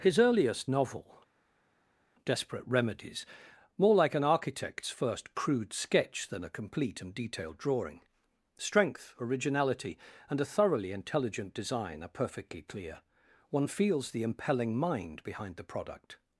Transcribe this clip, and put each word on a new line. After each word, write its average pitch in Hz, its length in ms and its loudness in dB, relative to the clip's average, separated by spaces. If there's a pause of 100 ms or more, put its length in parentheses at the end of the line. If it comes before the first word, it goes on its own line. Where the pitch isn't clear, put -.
His 185 160 6
earliest 208 540 6
novel, 127 480 0 (1080)
Desperate - 420 -4
Remedies, 120 580 -2 (540)
more 208 160 8
like 165 180 6
an 143 120 2
architect's - 680 0
first - 440 -4
crude 120 380 0
sketch - 540 0
than 90 160 -8
a 85 60 -10
complete - 520 -6
and 92 140 -12
detailed 98 440 -8
drawing. 120 420 -2 (580)
Strength, - 640 0
originality, 131 760 0 (320)
and 143 120 -2
a 139 40 0
thoroughly 139 460 2
intelligent 101 640 -4
design 98 480 -4
are 90 60 -12
perfectly - 540 -6
clear; 87 400 -10 (480)
one 143 180 2
feels 185 420 0
the 113 140 -2
impelling 117 520 0
mind 107 460 -4
behind 98 320 -8
the 104 100 -14
product. - 540 -10 (200)